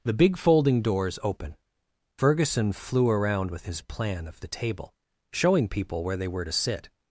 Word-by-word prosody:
The 115 Hz, -, -1 dB
big 180 Hz, -, +5 dB
folding 150 Hz, -8 st, +5 dB
doors 95 Hz, -5 st, -1 dB
open. -, -, -5 dB, 0.6 s
Ferguson 135 Hz, -7 st, +2 dB
flew 125 Hz, +5 st, +1 dB
around 105 Hz, -3 st, 0 dB
with 85 Hz, 0 st, -11 dB
his 85 Hz, -3 st, -6 dB
plan 95 Hz, -7 st, -6 dB
of 80 Hz, +1 st, -17 dB
the -, -, -12 dB
table, 115 Hz, -2 st, -6 dB, 0.4 s
showing 175 Hz, -, +3 dB
people 95 Hz, -4 st, -5 dB
where 95 Hz, +2 st, -3 dB
they 95 Hz, 0 st, -4 dB
were 90 Hz, -1 st, -5 dB
to 80 Hz, -, -9 dB
sit. 80 Hz, -, -1 dB
105 Hz, 175 wpm, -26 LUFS, 95-130 Hz, 0.6 s, big